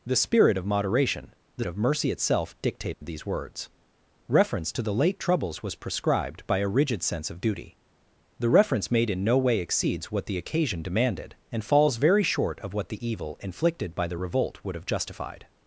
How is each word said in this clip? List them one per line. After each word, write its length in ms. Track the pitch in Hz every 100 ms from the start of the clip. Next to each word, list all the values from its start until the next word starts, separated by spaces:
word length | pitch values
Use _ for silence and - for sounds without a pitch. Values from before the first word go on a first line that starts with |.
The 120 | 120
spirit 420 | 123 - 233 156 95
of 80 |
moderation, 680 | 95 101 101 120 135 - - _ _ -
the 80 |
of 120 | 104 90
mercy 340 | 120 151 139
itself 440 | 92 - 113 82 -
dictated 440 | 123 - 98 80
these 200 | 76 80
words. 440 | 101 87 69 - - _ _ _ _ _ -
Reference 420 | 139 208 95 82
to 100 | -
the 120 | 107
late 260 | 104 160 -
troubles 420 | - 175 92 78
was 140 | 101
prescribed 720 | - - - 160 120 69 78 -
by 120 | 98
a 80 | 101
rigid 360 | 110 147 101
sense 260 | - 80 76
of 120 | 85
duty. 360 | 113 71 60 _ _ _ _ _ _ _
The 100 | 117
reference 400 | 160 214 110 -
made 200 | 120 117
in 160 | 92
no 120 | 101 131
way 220 | 127 110
exceeds 540 | 87 - 170 85 -
what 140 | 107 -
the 100 | 92
occasion 440 | - 160 139 87
demanded, 540 | 80 98 127 95 - - _
and 140 | 117
falls 320 | - 147 151 117
very 260 | 147 208
short 380 | - - 98 78
of 120 | 95
what 140 | 104 95
the 180 | 104
evil 320 | 117 101 78 73
inflicted 540 | 98 - 165 165 90
by 120 | 82 87
the 100 | 85
revolt 440 | 90 131 95 -
would 120 | 98 82
have 100 | -
justified. 600 | 98 - - - - - _